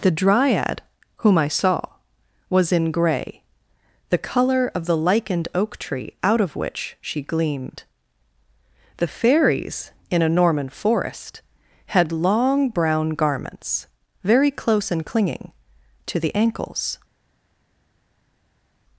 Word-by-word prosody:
The 190 Hz, -, +4 dB
Dryad 195 Hz, -, +2 dB, 0.4 s
whom 205 Hz, -5 st, +5 dB
I 150 Hz, -3 st, +3 dB
saw 185 Hz, +5 st, +1 dB, 0.7 s
was 185 Hz, -1 st, +2 dB
in 165 Hz, -2 st, +2 dB
grey, 170 Hz, 0 st, -1 dB, 0.7 s
the -, -, +2 dB
colour 255 Hz, 0 st, +1 dB
of 175 Hz, -2 st, -4 dB
the 170 Hz, -1 st, +2 dB
lichened 180 Hz, +1 st, 0 dB
oak 205 Hz, +4 st, -1 dB
tree 130 Hz, -3 st, -7 dB
out 220 Hz, +4 st, +4 dB
of 190 Hz, -8 st, -1 dB
which -, -, -5 dB
she 150 Hz, -, -4 dB
gleamed. 150 Hz, -3 st, -4 dB, 1.1 s
The 170 Hz, -, 0 dB
fairies 260 Hz, -, +1 dB, 0.2 s
in 170 Hz, -2 st, +2 dB
a 160 Hz, -, +3 dB
Norman 165 Hz, -5 st, +2 dB
forest 215 Hz, -, -3 dB, 0.5 s
had 175 Hz, -5 st, +2 dB
long 245 Hz, -, +2 dB
brown 160 Hz, -5 st, 0 dB
garments, 150 Hz, -3 st, -2 dB, 0.4 s
very 265 Hz, +8 st, +4 dB
close 215 Hz, -8 st, 0 dB
and 160 Hz, -2 st, -2 dB
clinging, 210 Hz, +1 st, -2 dB, 0.6 s
to -, -, -2 dB
the 160 Hz, +2 st, -2 dB
ankles. 225 Hz, +2 st, -1 dB
180 Hz, 115 wpm, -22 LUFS, 160-220 Hz, 1.1 s, whom